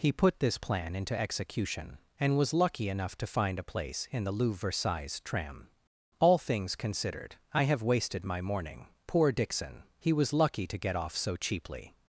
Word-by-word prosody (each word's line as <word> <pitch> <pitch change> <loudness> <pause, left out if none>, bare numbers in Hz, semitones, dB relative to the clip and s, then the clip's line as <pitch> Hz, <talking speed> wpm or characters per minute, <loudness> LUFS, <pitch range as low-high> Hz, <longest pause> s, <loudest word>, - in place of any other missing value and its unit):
He 150 - +5
put 185 +5 +4
this 125 -5 +2
plan 90 -2 -3
into 95 -1 -3
execution, - - -3 0.2
and 140 0 +3
was 145 +1 +3
lucky 170 - +2
enough 95 0 -4
to 120 - -3
find 95 -3 0
a - - -4
place - - -5
in 120 -6 -3
the 95 - -2
Louvre 105 -2 0
Versailles' - - -2
tram. - - -6 0.5
"All 175 +2 +9
things 105 -10 -2
considered, 105 -4 -4 0.2
I 150 -2 +4
have 140 -4 +2
wasted 120 -3 +1
my 90 -1 -3
morning. 95 -4 -5 0.2
Poor 160 -4 +5
Dixon! - - -2
He 165 - +2
was 145 -4 +2
lucky 150 - +3
to 105 - -5
get 95 -2 -2
off 85 -2 -3
so - - 0
cheaply. - - -5
110 Hz, 185 wpm, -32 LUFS, 95-145 Hz, 0.5 s, All